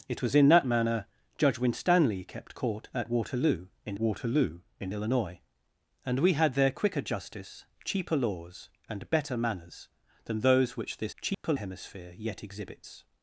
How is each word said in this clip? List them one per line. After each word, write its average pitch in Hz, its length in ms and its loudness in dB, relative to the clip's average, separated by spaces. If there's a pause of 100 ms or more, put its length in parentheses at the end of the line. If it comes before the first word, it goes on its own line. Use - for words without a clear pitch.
It - 140 -4
was 120 140 0
in 143 140 8
that 165 160 8
manner 117 420 2 (300)
Judge 135 220 2
Winstanley 123 640 2
kept - 320 -12
court 110 380 -4
at 120 160 -2
Waterloo 117 580 0 (180)
in 101 140 -6
Waterloo 110 600 0 (200)
in 95 120 -4
Illinois, 104 480 -2 (680)
and 127 140 0
we 175 140 4
had 147 200 2
there 135 180 2
quicker 190 300 -2
justice, - 640 -10 (180)
cheaper 175 340 -2
laws, 90 520 -4 (200)
and 101 200 -8
better 139 280 0
manners 110 500 -4 (380)
than 110 160 -2
those 131 340 4
which - 220 -6
this 107 220 -6
cheaper - 340 -4
hemisphere 92 640 -8
yet 107 260 -6
exhibits. - 600 -12 (200)